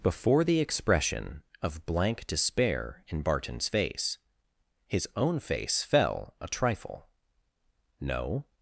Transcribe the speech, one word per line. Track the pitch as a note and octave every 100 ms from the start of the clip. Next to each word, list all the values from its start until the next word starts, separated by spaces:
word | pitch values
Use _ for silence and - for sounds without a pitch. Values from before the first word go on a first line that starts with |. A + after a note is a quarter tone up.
Before | F#2 - - C#3
the | E3 D#3+
expression | D3 - - E2+ - A1 G1+ D2 - -
of | E2+ D2+
blank | - E2+ F#2 A2+ -
despair | D#2+ - - B2 C2 A1+ - -
in | D#2+
Barton's | D2 C#2+ - A#1+ -
face, | G#2+ D#2 - - - _ _ _ _ _ _ _
his | G2 - -
own | C#3+ E3
face | - A#1+ - -
fell | - D3 D2 G1+ - _
a | -
trifle. | - B2 A2 - G1+ - _ _ _ _ _ _ _ _ _
"No?" | C#2 B1 B1+ A#2 - _